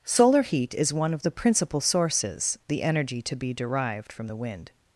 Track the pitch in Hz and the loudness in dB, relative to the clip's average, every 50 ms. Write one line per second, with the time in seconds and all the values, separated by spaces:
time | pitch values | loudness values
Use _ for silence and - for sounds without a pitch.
0 | _ - - - 240 247 269 285 254 - - 139 123 - - - 156 139 143 156 | _ 0 6 6 8 8 8 6 4 2 0 -2 -2 -2 -2 -2 0 0 0 0
1 | 156 160 165 147 - 170 - - - 233 220 - 180 - - 147 - - - 180 | 0 0 -2 0 -2 -4 -4 2 2 2 4 4 0 0 -2 -2 0 2 2 2
2 | 170 160 - - - 101 87 - - - - - _ - 147 - - 160 156 156 | 2 2 0 -2 -2 -4 -6 -4 -4 -4 -4 -6 _ -6 -4 -2 0 0 0 0
3 | 143 127 127 120 - - 139 123 131 127 123 - 120 120 127 135 131 117 107 104 | 0 -2 -6 -8 -6 -6 -6 -4 -4 -6 -4 -4 -4 -2 -2 -2 -2 -2 -4 -6
4 | 104 - - - 113 110 110 110 120 117 104 87 82 - _ _ _ _ _ | -10 -12 -12 -10 -8 -8 -6 -6 -6 -8 -8 -10 -12 -16 _ _ _ _ _